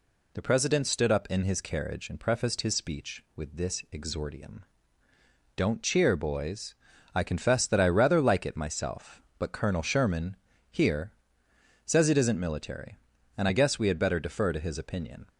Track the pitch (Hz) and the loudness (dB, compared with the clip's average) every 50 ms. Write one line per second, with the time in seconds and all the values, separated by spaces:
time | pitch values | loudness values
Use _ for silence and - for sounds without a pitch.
0 | _ _ _ _ _ _ _ 107 - - 120 131 131 139 147 147 135 - - - | _ _ _ _ _ _ _ -8 0 2 2 2 4 2 2 2 2 -2 0 2
1 | 120 110 110 98 - - 90 95 92 95 92 - - - - 76 71 71 71 71 | 4 4 4 2 2 0 0 0 2 0 0 -2 -4 -4 -4 -4 -2 -4 -6 -8
2 | - - - - - 113 113 - - 98 - - - 113 - - - - 78 71 | -10 -10 -12 -4 -2 -2 0 0 0 -2 -2 -2 -2 -2 -2 -2 -4 -6 -8 -8
3 | - - - - _ _ _ - 78 71 73 78 87 92 - - - _ - 76 | -8 -12 -14 -14 _ _ _ -10 -8 -8 -4 -4 -4 -2 -4 -6 -8 _ -12 -10
4 | 76 78 78 78 76 73 - 64 - - 107 107 - _ _ _ _ _ _ _ | -8 -6 -6 -4 -6 -6 -8 -12 -16 -16 -16 -18 -18 _ _ _ _ _ _ _
5 | _ _ _ _ _ _ _ _ _ _ _ - 92 101 117 110 - - - 180 | _ _ _ _ _ _ _ _ _ _ _ 0 2 2 0 0 -2 0 2 4
6 | 180 135 95 76 - 76 71 71 71 78 101 - - - - _ _ - - - | 4 4 4 2 0 -2 -2 -2 -4 -4 -6 -8 -12 -14 -16 _ _ -20 -20 -20
7 | _ _ _ 92 87 - 90 82 - 120 127 123 - - 110 101 92 90 87 101 | _ _ _ -2 0 0 -2 0 2 2 2 2 2 2 4 4 4 6 6 4
8 | 123 143 175 165 135 123 101 90 - 73 - 80 76 78 - - - 65 - - | 4 4 4 4 4 4 2 2 0 -6 -6 -6 -6 -6 -6 -6 -6 -6 -8 -10
9 | - - - - _ _ _ _ 90 - - - - 104 92 85 80 - - 139 | -14 -20 -20 -20 _ _ _ _ -6 -6 -4 -2 -2 0 0 0 -2 0 0 2
10 | 131 104 85 82 82 92 101 _ _ _ _ _ _ _ - - 160 107 76 76 | 2 2 0 0 -4 -6 -8 _ _ _ _ _ _ _ 0 2 2 2 2 0
11 | 82 107 _ _ _ _ _ _ _ _ _ _ _ _ _ _ _ - - 160 | -4 -8 _ _ _ _ _ _ _ _ _ _ _ _ _ _ _ 2 2 4
12 | 160 151 151 139 127 117 110 85 90 82 76 73 - - - - - - - _ | 4 6 4 4 4 4 2 0 0 -2 -2 -4 -6 -8 -10 -10 -10 -14 -18 _
13 | _ _ _ _ _ _ _ - 98 95 95 117 139 139 - - 113 98 90 82 | _ _ _ _ _ _ _ -2 0 2 4 4 4 2 2 0 2 2 2 2
14 | 98 95 90 85 73 76 - - 107 90 78 78 76 85 73 73 - - - 92 | 2 2 2 0 -2 -4 -4 -2 0 0 0 -2 -4 -4 -6 -6 -8 -6 -6 -8
15 | 78 60 65 - - - _ | -6 -8 -12 -16 -18 -20 _